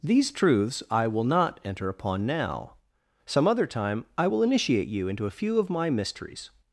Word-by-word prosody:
These 265 +4 +4
truths 125 - +2
I 115 +1 +2
will 110 0 -1
not 165 +7 +2
enter 95 -1 -6
upon 95 +1 -4
now. 150 +4 -4 0.5
Some - - +3
other - - +3
time 105 +2 -4
I 165 +2 +3
will 195 +4 +2
initiate 245 0 +2
you 100 -3 -4
into 100 +2 -5
a 100 - -3
few 220 +1 -1
of 205 -2 +1
my 165 -2 -1
mysteries." 110 -9 -5
115 Hz, 185 wpm, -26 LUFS, -, 0.5 s, These